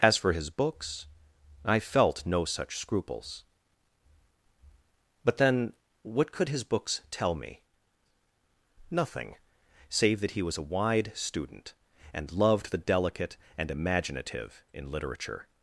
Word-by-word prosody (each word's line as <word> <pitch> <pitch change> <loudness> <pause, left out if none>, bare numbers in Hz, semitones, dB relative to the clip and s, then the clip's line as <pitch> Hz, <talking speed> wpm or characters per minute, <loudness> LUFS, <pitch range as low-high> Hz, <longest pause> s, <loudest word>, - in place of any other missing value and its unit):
As 110 -1 +10
for 95 -4 +3
his 80 -2 -4
books, 80 - -2 0.6
I 110 +2 +5
felt - - +4
no 85 -1 +2
such - - -3
scruples. - - -4 1.8
But - - +3
then, 125 -4 +5 0.3
what 140 +8 +1
could 185 - 0
his 140 -3 -1
books - - 0
tell 85 -2 0
me? 70 - -11 1.3
Nothing, - - -2 0.5
save 105 +9 +5
that 100 - 0
he 100 - -2
was 85 -3 -1
a 80 - -5
wide 105 +7 +1
student - - -5 0.4
and 75 -1 -6
loved 105 +3 +4
the 95 - +1
delicate 90 +1 0 0.2
and 80 0 -2
imaginative 80 -4 -2
in 70 0 -11
literature. - - -6
95 Hz, 125 wpm, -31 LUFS, 80-110 Hz, 1.8 s, As